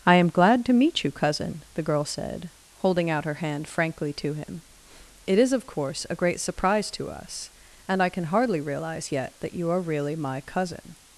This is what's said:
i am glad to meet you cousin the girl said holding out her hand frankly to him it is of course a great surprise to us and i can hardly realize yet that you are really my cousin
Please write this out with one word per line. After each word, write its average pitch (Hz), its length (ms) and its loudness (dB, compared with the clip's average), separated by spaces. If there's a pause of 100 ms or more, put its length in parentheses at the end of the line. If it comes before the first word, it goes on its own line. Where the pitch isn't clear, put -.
i 180 100 10
am 180 140 6
glad 220 360 6
to 254 80 4
meet 269 300 4
you 143 80 0
cousin 151 520 -2 (120)
the 165 80 -4
girl 151 220 0
said - 440 -8 (280)
holding 175 320 2
out 156 160 -2
her 151 100 -4
hand 151 320 -4
frankly 160 460 -2
to 147 200 -4
him 160 300 -10 (640)
it 196 120 4
is 254 120 6
of 254 160 0
course 147 420 -6
a 170 60 -2
great 175 240 0
surprise 190 520 0
to - 180 -8
us - 420 -14 (360)
and 190 140 0
i 180 80 4
can 180 160 -4
hardly 196 360 0
realize 156 500 -6
yet 135 300 -4
that - 120 -8
you 170 160 -2
are 180 120 0
really 151 340 -2
my 139 260 -4
cousin - 540 -6 (220)